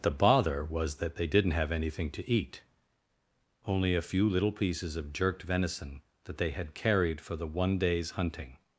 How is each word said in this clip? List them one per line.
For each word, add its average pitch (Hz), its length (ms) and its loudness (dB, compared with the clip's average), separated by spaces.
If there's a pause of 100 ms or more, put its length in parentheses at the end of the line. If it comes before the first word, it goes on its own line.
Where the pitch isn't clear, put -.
The - 60 2
bother 80 560 4
was 80 300 -2
that 82 220 -4
they 87 120 -2
did 101 180 4
n't 85 60 2
have 78 220 0
anything 80 380 -2
to - 180 -10
eat; 104 320 -2 (1040)
only 95 280 2
a 87 80 2
few 101 280 2
little 98 240 2
pieces 87 420 -2
of 73 160 -6
jerked 92 300 -2
venison 85 640 -2 (200)
that 80 140 -10
they 82 140 0
had 78 220 -8
carried 90 460 2
for - 160 -8
the 80 120 -4
one 92 300 0
day's 87 340 0
hunting. 80 480 -4 (180)